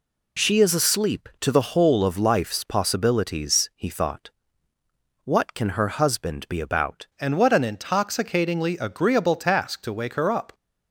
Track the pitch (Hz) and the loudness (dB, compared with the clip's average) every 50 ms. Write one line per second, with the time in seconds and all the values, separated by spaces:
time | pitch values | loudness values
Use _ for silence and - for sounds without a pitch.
0 | _ _ _ _ _ _ _ - - - 208 220 214 180 170 165 - - - 196 | _ _ _ _ _ _ _ -4 0 2 4 4 4 4 4 2 2 0 0 0
1 | 214 196 110 - _ - _ _ - 135 123 139 120 - - 175 175 160 135 104 | 0 -2 -2 -4 _ -18 _ _ -4 2 2 2 2 4 2 4 4 6 6 4
2 | 95 95 85 98 107 110 117 98 82 - - - - - - 104 92 - - 95 | 2 2 0 2 2 2 2 2 0 -2 -6 -8 -8 -2 -2 -2 0 0 -2 0
3 | 95 117 123 110 92 - 92 78 76 71 - - - - _ _ - 87 - - | 2 2 2 2 -2 -2 -4 -8 -4 0 0 0 0 -2 _ _ -8 -8 -4 -2
4 | 82 73 71 - _ - _ _ _ _ _ _ _ _ _ _ _ _ _ _ | -4 -4 -4 -10 _ -20 _ _ _ _ _ _ _ _ _ _ _ _ _ _
5 | _ _ _ _ _ 127 151 170 - - _ - 120 98 90 110 107 101 - - | _ _ _ _ _ 0 0 0 0 -2 _ -4 -2 -2 0 0 -2 -2 0 0
6 | 151 151 123 - - 87 76 71 - _ 87 82 76 71 - 80 73 71 - _ | 0 0 0 -2 -6 -8 -8 -8 -8 _ -6 -6 -4 -2 -2 -2 -2 -4 -6 _
7 | - _ _ _ 139 139 143 165 233 262 254 175 131 110 104 - - - 185 196 | -20 _ _ _ -4 -4 0 2 4 4 4 2 2 0 -4 -8 -6 -2 -2 -2
8 | 202 - - - 214 - - 175 170 165 170 170 165 170 180 - 123 104 - - | -2 -2 -4 -6 -4 -2 0 0 0 0 -2 -2 -2 -2 -2 -4 -6 -8 -4 -2
9 | 156 226 262 240 170 175 160 - - 175 196 175 - - - - - 120 104 107 | 0 2 2 2 2 0 -2 0 0 0 0 0 -2 -4 -12 -10 -8 -8 -6 -6
10 | 117 120 - 147 151 190 233 202 - - _ _ _ _ _ _ _ _ | -6 -6 -4 -2 -2 0 -2 -2 -6 -10 _ _ _ _ _ _ _ _